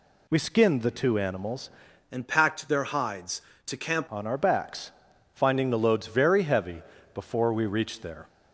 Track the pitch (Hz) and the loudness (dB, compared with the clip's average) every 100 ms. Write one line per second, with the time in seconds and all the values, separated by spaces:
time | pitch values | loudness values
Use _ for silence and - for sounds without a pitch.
0 | _ _ _ 160 - - 214 135 117 - | _ _ _ -2 2 4 4 4 0 0
1 | 131 107 95 95 101 127 - - - _ | 0 2 0 -4 -8 -8 -12 -20 -20 _
2 | _ 127 120 156 156 - - 143 131 147 | _ -12 0 2 2 0 -2 -2 0 -4
3 | 120 98 90 - - - - 131 - 165 | -4 -6 -10 -12 -14 -16 -12 -10 -4 -4
4 | - 104 107 139 190 117 - - - _ | -4 -8 -4 0 0 0 -4 -14 -16 _
5 | _ _ _ - 135 131 131 117 113 110 | _ _ _ 0 0 2 0 2 2 2
6 | - 127 151 196 160 123 90 82 - - | 0 2 4 4 2 0 0 -12 -16 -20
7 | _ - - 117 117 110 107 107 110 - | _ -14 -6 0 0 0 0 -2 -4 -6
8 | 87 78 - _ _ | -12 -14 -18 _ _